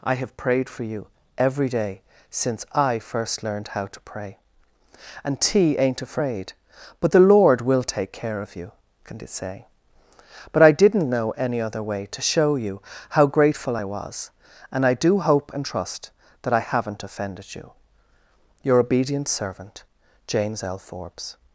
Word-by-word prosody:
I 130 - 0
have 130 -4 -9
prayed 130 0 0
for 125 - -9
you 110 -4 -9 0.3
every 135 +1 +1
day 105 -6 -4 0.3
since 120 -4 -3
I 135 -6 +2
first 115 0 -5
learned 105 0 -6
how 100 -2 -5
to - - -17
pray, 105 -2 -13 0.9
and 140 -2 -4
T 180 -8 +4
ain't 130 -1 +1
afraid 130 -6 -5 0.5
but 170 - 0
the 190 - +8
Lord 185 - +8
will 130 0 +2
take 95 - -4
care 110 -3 -6
of 100 - -12
you; 85 0 -12 0.3
can - - -15
it - - -14
say - - -8 0.9
but 155 - +4
I 155 -1 +12
didn't 195 - +4
know 115 -3 -1
any 120 -2 -3
other 110 0 -5
way 100 -2 -6
to 135 - -9
show 150 0 +3
you 100 -6 -6 0.3
how 150 -2 +6
grateful 145 -3 +2
I 110 -3 -4
was, 100 0 -8 0.4
and 130 0 0
I 125 - +5
do 170 +10 +3
hope 145 -3 +2
and 140 0 -6
trust 95 -9 -6 0.3
that 125 - -3
I 115 - +5
haven't 110 -3 -4
offended 100 -1 -10
you. - - -16 0.9
"Your 125 -2 +5
obedient 130 +4 0
servant, 95 -3 -4 0.4
"James 105 0 -2
L. 95 0 -6
Forbes." 90 -2 -12
125 Hz, 165 wpm, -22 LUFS, 105-140 Hz, 0.9 s, I